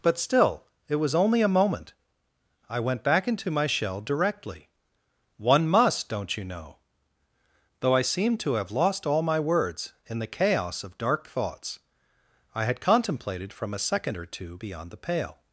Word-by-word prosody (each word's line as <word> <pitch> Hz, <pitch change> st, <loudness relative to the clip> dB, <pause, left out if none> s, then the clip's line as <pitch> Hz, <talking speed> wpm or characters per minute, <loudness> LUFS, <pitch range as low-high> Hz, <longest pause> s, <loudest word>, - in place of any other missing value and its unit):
But 170 Hz, 0 st, +3 dB
still 250 Hz, +9 st, +3 dB, 0.2 s
it 150 Hz, -, 0 dB
was 150 Hz, -1 st, 0 dB
only 210 Hz, +8 st, +4 dB
a 210 Hz, -, +5 dB
moment: 190 Hz, -1 st, +2 dB, 0.8 s
I 120 Hz, +2 st, -3 dB
went 125 Hz, -1 st, -2 dB
back 190 Hz, -, +3 dB
into 220 Hz, -5 st, -2 dB
my 150 Hz, -1 st, +1 dB
shell 100 Hz, -7 st, -1 dB
directly. 155 Hz, -, -3 dB, 0.7 s
One 135 Hz, +8 st, +4 dB
must 225 Hz, +8 st, +4 dB
don't 100 Hz, -3 st, -4 dB
you 105 Hz, -, -7 dB
know? 85 Hz, -5 st, -12 dB, 1.0 s
though 130 Hz, 0 st, +4 dB
I 130 Hz, -, +4 dB
seemed 200 Hz, -, +1 dB
to 140 Hz, -, -1 dB
have 100 Hz, -4 st, -2 dB
lost 190 Hz, -, +1 dB
all 150 Hz, +1 st, +2 dB
my 160 Hz, -1 st, +1 dB
words 155 Hz, -, -1 dB
in 115 Hz, 0 st, -6 dB
the 110 Hz, -, -5 dB
chaos 115 Hz, -, 0 dB
of 95 Hz, -2 st, -15 dB
dark -, -, -1 dB
thoughts -, -, -5 dB, 0.7 s
I 110 Hz, 0 st, -2 dB
had 125 Hz, +2 st, -1 dB
contemplated 125 Hz, -, +1 dB
from 105 Hz, -3 st, -7 dB
a 100 Hz, -, -5 dB
second 200 Hz, -, -1 dB
or 85 Hz, -, -9 dB
two 85 Hz, 0 st, -11 dB
beyond 90 Hz, -4 st, -11 dB
the -, -, -14 dB
pale. 170 Hz, -2 st, -4 dB
140 Hz, 175 wpm, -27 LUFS, -, 1.0 s, a